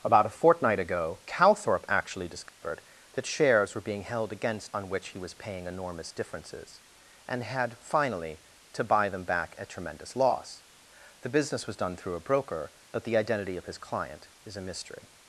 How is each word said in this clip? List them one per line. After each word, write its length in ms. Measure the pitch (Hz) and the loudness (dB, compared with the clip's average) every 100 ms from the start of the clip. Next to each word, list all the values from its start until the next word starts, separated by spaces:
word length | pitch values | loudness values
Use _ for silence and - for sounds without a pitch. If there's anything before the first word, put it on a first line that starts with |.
"About 220 | 113 110 | 8 6
a 120 | 107 - | 6 6
fortnight 420 | 165 165 123 98 | 6 8 4 2
ago, 400 | 90 90 82 90 - | 0 0 -2 -4 -10
Calthorpe 580 | - 185 208 - 90 - | 6 6 6 2 0 2
actually 400 | 98 - 95 87 | 0 0 -8 -8
discovered 540 | - - - 82 80 - - - | -10 -16 -12 -8 -8 -12 -20 -8
that 140 | - - | -8 -6
shares 480 | - 147 113 101 | 2 6 6 4
were 120 | 113 104 | -2 -6
being 140 | 104 | -6
held 300 | 90 120 107 | -4 -4 -4
against 420 | 104 120 110 - | -2 -2 -4 -6
on 160 | 104 95 | -6 -4
which 200 | 92 - | -6 -6
he 100 | 101 | -10
was 140 | 90 | -10
paying 340 | - - 92 90 | -10 -10 -8 -8
enormous 440 | 92 90 85 82 | -8 -8 -8 -10
differences, 720 | - 110 117 - - - - - - - - - | -8 -8 -8 -12 -16 -16 -20 -20 -20 -20 -18 -8
and 160 | 123 | -6
had 340 | 113 131 120 117 | -4 -4 -4 -4
finally 640 | - 156 139 95 82 78 - - - | -2 0 0 -2 -6 -10 -18 -20 -14
to 100 | - | -6
buy 260 | 113 107 101 | 2 4 4
them 140 | 95 | -2
back 320 | 90 87 80 - | -2 -2 -2 -10
at 120 | 101 | -12
tremendous 480 | - 85 78 - 123 | -10 -10 -10 -10 2
loss. 480 | 131 - - - - - - - - - | 2 2 -6 -18 -20 -20 -20 -20 -20 -12
The 80 | 131 | 0
business 400 | 147 139 127 - | 0 0 -4 -6
was 80 | 104 | -4
done 200 | 92 90 | -4 -4
through 200 | 95 85 | -6 -6
a 40 | |
broker, 520 | - 135 131 82 71 - - | 0 0 0 -6 -8 -12 -8
but 140 | 110 | -6
the 120 | 117 110 | 0 0
identity 400 | 107 107 95 87 | 2 -2 -2 -6
of 100 | - | -8
his 120 | - | -12
client 500 | - 107 76 78 - - | -6 -6 -6 -10 -20 -20
is 120 | 110 101 | -14 -10
a 40 | |
mystery. 480 | 95 87 - - - - | -10 -10 -12 -16 -18 -20